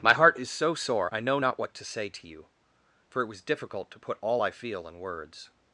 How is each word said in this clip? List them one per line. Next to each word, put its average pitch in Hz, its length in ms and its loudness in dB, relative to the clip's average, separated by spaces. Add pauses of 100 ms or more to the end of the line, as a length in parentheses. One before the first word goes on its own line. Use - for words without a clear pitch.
My 113 120 8
heart 160 260 8
is 127 100 -6
so 160 260 0
sore 107 380 0
I 110 60 -4
know 135 220 0
not 131 200 0
what 110 140 -4
to - 120 -16
say 104 260 -6
to - 180 -18
you, 78 200 -18 (600)
for 127 140 -2
it 113 40 -2
was 107 140 -12
difficult 110 520 -6
to - 60 -20
put - 220 -6
all 113 220 0
I 98 100 2
feel 95 380 -10
in 85 100 -18
words. 82 520 -12 (220)